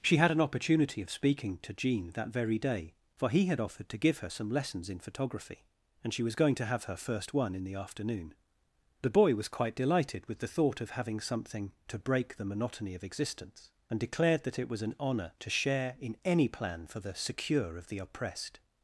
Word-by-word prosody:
She 170 - +7
had 170 +2 +8
an 160 0 +5
opportunity 150 -4 +3
of 90 - -8
speaking 140 -11 +1
to - - -10
Jean 110 -10 0
that 110 +4 -4
very 115 -2 +1
day, 110 - -2 0.2
for - - +1
he 180 +5 +6
had 175 -8 +1
offered 110 - -5
to 110 - -7
give 160 0 +5
her - - -7
some 105 -2 -5
lessons 120 - -2
in 90 -2 -7
photography, 135 +8 -6 0.4
and 115 - -2
she 120 - 0
was 115 -1 -1
going 150 -2 +6
to 125 - -2
have 125 +1 -1
her - - -6
first 110 -3 -4
one 130 -10 +2
in 95 - -5
the 95 +1 -7
afternoon. 100 -4 -5 0.7
The 130 - +2
boy 205 - +8
was 105 0 -3
quite 115 -2 -2
delighted 145 +3 +2
with 110 -2 -7
the - - -3
thought 145 -7 +2
of 115 - -6
having 115 -4 -3
something 105 -2 -4 0.2
"to 115 - -7
break 125 +3 0
the 100 -3 -5
monotony 105 -2 -4
of 90 - -12
existence," 95 - -5 0.2
and 110 - -1
declared 160 +7 +3
that 130 - -4
it 125 - -2
was 110 -2 -4
an 110 0 -3
honour 125 - -2
to - - -9
share 130 -2 +2
in 115 -4 -6
any 170 -8 +5
plan 85 -7 -6
for 110 +5 -9
the 100 -1 -7
secure 115 - 0
of 85 0 -12
the 105 - -5
oppressed. 95 -1 -6
115 Hz, 220 wpm, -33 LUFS, 100-135 Hz, 0.7 s, had